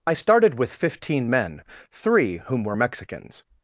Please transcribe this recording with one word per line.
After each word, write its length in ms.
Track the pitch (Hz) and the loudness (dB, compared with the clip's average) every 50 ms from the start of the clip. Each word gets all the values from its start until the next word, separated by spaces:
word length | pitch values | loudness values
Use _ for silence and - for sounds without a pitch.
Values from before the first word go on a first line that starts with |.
| _ | _
I 80 | 165 | -2
started 440 | 165 - - - 220 233 226 208 127 | -2 0 2 4 4 6 6 4 4
with 160 | 117 127 110 | 2 -2 -2
fifteen 580 | - - - 165 - - - - 151 139 123 117 | -2 -4 -4 -4 -4 -6 -6 -2 -2 -2 0 0
men, 320 | 123 127 107 85 76 71 - - - - - _ | 0 0 0 -2 -8 -14 -18 -20 -20 -20 -20 _
three 460 | _ - - 220 233 208 139 98 87 | _ -6 -2 2 2 2 2 0 -2
whom 260 | 85 - - 131 120 107 | -6 -6 -4 -4 -4 -2
were 120 | 104 104 | -4 0
Mexicans. 680 | 107 120 120 - - 95 - - - - - - - _ _ _ _ | 0 0 -2 -2 -8 -10 -10 -14 -14 -14 -18 -20 -20 _ _ _ _